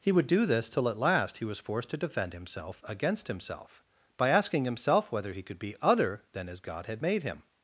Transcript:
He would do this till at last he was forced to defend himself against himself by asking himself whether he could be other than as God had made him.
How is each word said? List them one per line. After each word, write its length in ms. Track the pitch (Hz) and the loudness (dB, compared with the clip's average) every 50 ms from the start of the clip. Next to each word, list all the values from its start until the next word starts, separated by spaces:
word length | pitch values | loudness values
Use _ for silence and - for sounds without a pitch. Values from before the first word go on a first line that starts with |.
He 100 | _ 196 | _ 6
would 140 | 190 180 147 | 4 6 6
do 220 | - 170 202 233 | 6 4 4 4
this 200 | 180 117 113 113 | 4 4 2 2
till 220 | - - 143 123 120 | 0 0 2 2 2
at 80 | 104 | 0
last 400 | 107 127 160 185 147 101 - - | 2 2 4 4 4 2 0 -4
he 80 | - 117 | -6 -6
was 140 | 107 104 - | -4 -4 -6
forced 300 | - - 107 117 120 - | -6 -4 -4 -4 -2 -4
to 60 | - | -4
defend 360 | 147 180 156 - 117 98 87 87 | -4 -4 -4 -2 -4 -4 -4 -6
himself 480 | 87 90 - - 98 80 90 92 - - | -10 -12 -10 -10 -10 -8 -10 -12 -12 -10
against 420 | - 107 95 143 165 214 208 - | -10 -6 -2 0 0 0 -2 -4
himself 560 | - 104 90 - - 87 - - - - - _ _ _ _ _ _ _ | -6 -6 -6 -6 -8 -10 -10 -10 -20 -20 -20 _ _ _ _ _ _ _
by 120 | - 127 131 | 0 4 4
asking 360 | 151 208 202 - - 151 131 | 6 4 4 2 0 0 0
himself 460 | 123 120 110 - 143 156 208 214 - | 0 -2 -2 2 4 4 4 2 0
whether 200 | 120 107 98 101 | -4 -4 -4 -4
he 120 | 90 95 92 | -8 -8 -8
could 160 | - 98 87 | -10 -10 -8
be 160 | 110 101 107 - | -8 -10 -8 0
other 440 | - 175 240 233 156 92 98 101 _ _ | 4 4 4 4 2 -2 -2 -8 _ _
than 180 | _ 98 90 90 | _ -8 -8 -8
as 100 | 90 90 | -10 -12
God 280 | - 92 82 82 90 | -10 -10 -8 -8 -8
had 160 | 110 110 113 | -8 -8 -4
made 200 | 147 175 208 208 | -2 -2 -2 -2
him. 220 | 147 117 76 73 - _ _ _ | -4 -6 -8 -8 -14 _ _ _